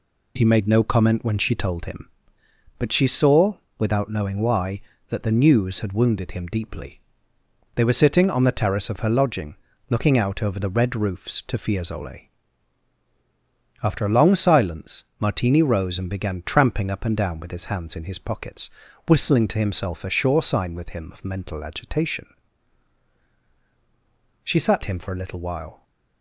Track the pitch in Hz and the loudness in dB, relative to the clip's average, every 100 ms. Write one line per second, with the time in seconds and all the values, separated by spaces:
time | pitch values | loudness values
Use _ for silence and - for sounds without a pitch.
0 | _ _ _ - 113 113 104 110 110 117 | _ _ _ 0 4 4 4 2 4 4
1 | 110 113 113 104 - 117 98 85 - - | 4 2 -2 -2 -2 -2 -2 -4 -8 -12
2 | - _ _ _ _ _ - _ 117 - | -16 _ _ _ _ _ -20 _ -2 2
3 | 135 - 147 147 196 202 _ _ 107 104 | 4 4 6 6 4 -2 _ _ 0 0
4 | 101 107 98 98 113 107 92 101 - _ | -2 -4 -4 -2 0 0 -2 -8 -14 _
5 | _ 117 113 110 147 123 92 101 98 98 | _ -4 0 4 6 6 2 -2 -2 0
6 | 123 98 90 95 87 113 110 95 - - | 0 0 -6 -8 -6 -6 -6 -10 -12 -18
7 | _ _ _ _ _ _ _ - 117 - | _ _ _ _ _ _ _ 0 2 6
8 | 147 - 190 127 127 - 107 101 - 92 | 6 4 2 2 2 2 -2 0 -2 -2
9 | 110 120 139 95 76 - _ _ _ 117 | -2 0 0 -4 -10 -14 _ _ _ 0
10 | 156 131 98 98 107 95 98 104 127 120 | 2 2 0 -2 -4 -2 -2 0 0 0
11 | 104 87 - - - 117 - 98 85 78 | -2 -4 -2 -2 -2 -6 -2 -2 -4 -8
12 | 71 65 _ _ _ _ _ _ _ _ | -10 -14 _ _ _ _ _ _ _ _
13 | _ _ _ _ _ _ _ _ 107 - | _ _ _ _ _ _ _ _ -6 -2
14 | 101 117 160 196 185 156 95 80 - - | 0 4 4 4 4 4 2 -4 -10 -12
15 | _ _ 104 - 120 147 151 104 92 90 | _ _ -2 0 2 2 2 0 0 -4
16 | 92 98 101 92 - 147 131 - 95 98 | -4 -4 -4 -4 0 2 2 2 -2 -4
17 | 113 107 95 80 85 87 - 95 82 87 | -2 -2 -2 -4 -8 -8 -6 -6 -6 -8
18 | 82 95 - - - - - - - - | -6 -8 -6 -8 -8 -10 -12 -14 -20 -14
19 | - 160 - 131 110 107 104 - 95 87 | 2 4 6 4 2 0 -2 -2 -4 -6
20 | 95 - 131 147 - 117 90 85 85 87 | -4 -2 2 2 2 2 -2 -8 -10 -10
21 | 80 - 95 95 87 78 76 - - 151 | -12 -12 -8 -8 -8 -10 -10 -12 -6 -4
22 | 165 - - _ _ _ _ _ _ _ | -4 -6 -12 _ _ _ _ _ _ _
23 | _ _ _ _ _ _ _ _ _ _ | _ _ _ _ _ _ _ _ _ _
24 | _ _ _ _ - 160 - 202 - 90 | _ _ _ _ -4 0 2 0 -2 -8
25 | - 92 92 90 87 82 80 - _ _ | -8 -8 -8 -8 -8 -8 -12 -18 _ _
26 | _ _ | _ _